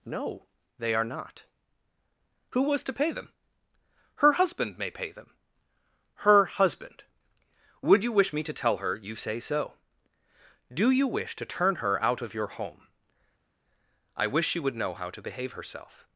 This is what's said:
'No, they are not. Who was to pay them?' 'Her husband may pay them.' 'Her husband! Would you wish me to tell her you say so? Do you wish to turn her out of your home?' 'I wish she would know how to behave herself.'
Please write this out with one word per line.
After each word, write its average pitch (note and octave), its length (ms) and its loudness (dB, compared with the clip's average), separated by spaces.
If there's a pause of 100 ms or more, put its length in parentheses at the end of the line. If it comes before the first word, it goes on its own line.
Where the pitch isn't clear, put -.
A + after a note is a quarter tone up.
'No, F#3+ 440 -6 (300)
they A#2 160 0
are A2+ 100 2
not. - 420 -8 (1040)
Who B3+ 140 0
was C#4+ 200 0
to B3+ 100 -6
pay D#4 180 0
them?' - 200 -10 (840)
'Her D4 180 6
husband A#2 440 0
may G2 140 -4
pay F2 200 -8
them.' - 240 -18 (800)
'Her G#3 300 6
husband! - 580 0 (760)
Would F#3 220 6
you A#3+ 80 -2
wish G3+ 220 2
me D3+ 100 -2
to D3+ 100 -6
tell A#2 240 0
her F#2 180 -2
you G#2+ 200 -10
say A2 240 -4
so? D3 340 -4 (1000)
Do F#3 200 2
you C4 160 4
wish B2+ 300 -4
to B2 80 -4
turn F#3 320 0
her G2 240 0
out A#2 200 0
of A2+ 120 -6
your G#2+ 140 -2
home?' F#2 400 -10 (1300)
'I - 120 0
wish D3+ 200 0
she F3 120 -2
would C3+ 160 -2
know G2+ 180 -2
how F2+ 160 -6
to G2 120 -14
behave A#2 300 -8
herself.' - 540 -14 (100)